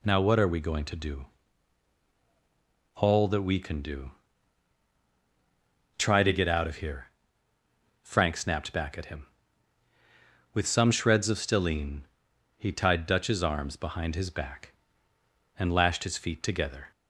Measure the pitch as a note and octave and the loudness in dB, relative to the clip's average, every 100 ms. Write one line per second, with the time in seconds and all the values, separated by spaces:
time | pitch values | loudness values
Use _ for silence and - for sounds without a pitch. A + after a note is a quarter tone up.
0 | G#2 G2 G2 A2 G2 E2+ D#2+ D2+ D2 D#2+ | 2 4 4 4 4 2 -2 -4 -6 -8
1 | D2+ C#2 C2 _ _ _ _ _ _ _ | -8 -8 -12 _ _ _ _ _ _ _
2 | _ _ _ _ _ _ _ _ _ - | _ _ _ _ _ _ _ _ _ 0
3 | G#2 G#2 G#2 G2+ F#2 F#2+ - D#2 C#2+ C#2 | 4 4 4 2 0 -2 -2 -6 -4 -8
4 | C2+ - _ _ _ _ _ _ _ _ | -10 -16 _ _ _ _ _ _ _ _
5 | _ _ _ _ _ _ _ _ _ - | _ _ _ _ _ _ _ _ _ -4
6 | - G2+ G2 F2+ E2+ E2+ E2 - D#2 C#2+ | 2 4 4 2 0 0 -2 -6 -8 -8
7 | - _ _ _ _ _ _ _ _ _ | -16 _ _ _ _ _ _ _ _ _
8 | - - F2 - - D#2 - E2+ D2+ - | 0 2 2 0 -4 -4 -4 -6 -6 -10
9 | - D#2 D2 _ _ _ _ _ _ _ | -12 -14 -16 _ _ _ _ _ _ _
10 | _ _ _ _ _ G#2+ - - A#2 A2+ | _ _ _ _ _ -4 0 4 4 4
11 | A#2 A2 G2+ G#2+ - G#2 F2+ D2+ C#2+ C#2+ | 4 4 4 -4 0 0 2 -2 -4 -8
12 | - _ _ _ _ _ G#2 - F#2 F2 | -14 _ _ _ _ _ -6 0 2 2
13 | D#2+ F#2 - G#2 E2 D2+ C#2+ - D#2+ F2 | 0 -2 0 -2 -2 -2 -6 -8 -8 -4
14 | E2 D#2+ F#2 D#2 C#2+ - - _ _ _ | -4 -4 -4 -6 -8 -12 -20 _ _ _
15 | _ _ _ _ _ - F2+ F2 F2 E2+ | _ _ _ _ _ -6 0 4 2 2
16 | F#2 - F2 E2 - F2+ C#2+ C2+ - _ | -8 -6 -8 -6 -4 -4 -4 -6 -18 _